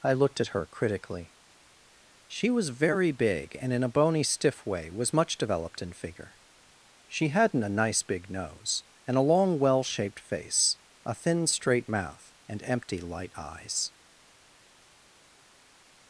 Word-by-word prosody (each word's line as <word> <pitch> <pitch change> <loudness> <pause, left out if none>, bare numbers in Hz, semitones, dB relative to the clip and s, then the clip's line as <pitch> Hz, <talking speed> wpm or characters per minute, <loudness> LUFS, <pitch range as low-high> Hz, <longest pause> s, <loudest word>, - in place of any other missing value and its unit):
I 135 - +4
looked 140 +1 +2
at - - -1
her - - -3
critically. 85 -1 -5 0.9
She 210 - -1
was 235 -9 +1
very 160 +7 +2
big, 120 -5 -1
and 130 -1 -3
in 125 +1 +1
a 130 - 0
bony 150 +4 +3
stiff - - +1
way 80 -2 -5
was 115 - -2
much 160 +1 +2
developed 85 0 -3
in 90 -3 -9
figure. - - -14 0.7
She 160 - -1
hadn't 170 - +3
a 100 - -4
nice 110 +1 +2
big 90 +1 -6
nose, 95 -4 -4 0.2
and 125 - 0
a - - +6
long 170 +3 +4
well 130 -1 +4
shaped 100 -6 -4
face, - - +3 0.3
a - - -3
thin 170 -1 0
straight 125 -5 +2
mouth, 100 -9 -5
and 105 -2 -10
empty 120 -6 -3
light 85 +1 -10
eyes. - - -4
125 Hz, 150 wpm, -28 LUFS, 100-155 Hz, 0.9 s, a